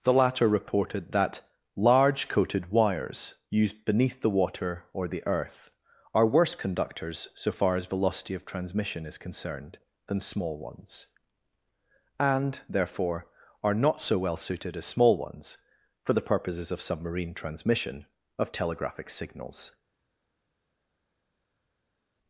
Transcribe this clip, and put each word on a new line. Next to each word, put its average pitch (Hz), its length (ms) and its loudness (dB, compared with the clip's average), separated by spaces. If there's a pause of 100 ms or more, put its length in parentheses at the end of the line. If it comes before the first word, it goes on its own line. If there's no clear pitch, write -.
The 127 100 6
latter 127 340 4
reported 101 640 0
that 98 300 0 (340)
"large 131 520 4
coated 90 440 0
wires 98 640 0 (140)
used 107 340 2
beneath 123 380 2
the 113 80 2
water 95 640 0
or 92 160 -4
the 85 180 -6
earth - 440 -4 (440)
are 113 100 6
worse 147 300 4
conductors 85 800 -4
so - 160 -2
far 92 240 2
as 92 100 -2
velocity 95 480 0
of 90 120 -8
transmission 90 600 -4
is 76 120 -8
concerned 78 600 -8 (300)
than 98 140 0
small 85 360 -2
ones; - 500 -10 (1080)
and, 139 520 0
therefore, 90 600 -2 (320)
are 104 140 2
not 139 260 2
so - 160 2
well 90 200 0
suited 87 400 -4
as 82 80 -4
small 120 320 4
ones - 400 -8 (480)
for 131 80 0
the 107 80 2
purposes 87 500 -2
of 85 100 -4
submarine 85 540 -4
transmission - 680 -2 (320)
of - 160 -2
telegraphic 82 560 -4
signals." - 680 -4 (2500)